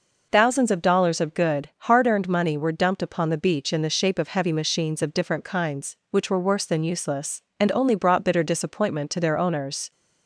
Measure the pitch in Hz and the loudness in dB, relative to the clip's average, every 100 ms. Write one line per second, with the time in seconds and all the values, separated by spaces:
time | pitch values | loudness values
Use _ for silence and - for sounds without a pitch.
0 | _ _ _ 208 240 262 240 185 185 185 | _ _ _ 4 4 2 0 2 2 4
1 | 175 165 156 - 165 147 143 _ - 240 | 2 0 -4 0 0 0 -6 _ 2 4
2 | 240 214 185 175 170 147 160 160 180 190 | 4 0 0 0 0 0 -2 0 -2 0
3 | 170 - 160 160 190 151 - 165 156 - | -6 -2 -2 0 0 0 -2 -2 -2 0
4 | 190 185 156 196 180 156 156 - 160 156 | 0 -2 -2 -2 0 -2 -2 -2 -2 -2
5 | 147 180 170 156 - 185 165 139 - - | -2 -2 -2 -6 -4 -4 -4 -6 -10 -14
6 | _ 196 - 190 180 196 - 160 160 175 | _ -2 0 -2 0 -2 0 -2 -2 -4
7 | - 139 147 - _ _ 208 233 262 208 | -4 -6 -6 -10 _ _ 0 2 2 2
8 | 185 180 - 175 160 170 160 - 208 147 | 2 2 2 0 0 -2 -4 -2 -2 -2
9 | 147 175 165 156 180 156 139 - - _ | -4 -2 0 0 0 -2 -4 -8 -10 _
10 | _ _ | _ _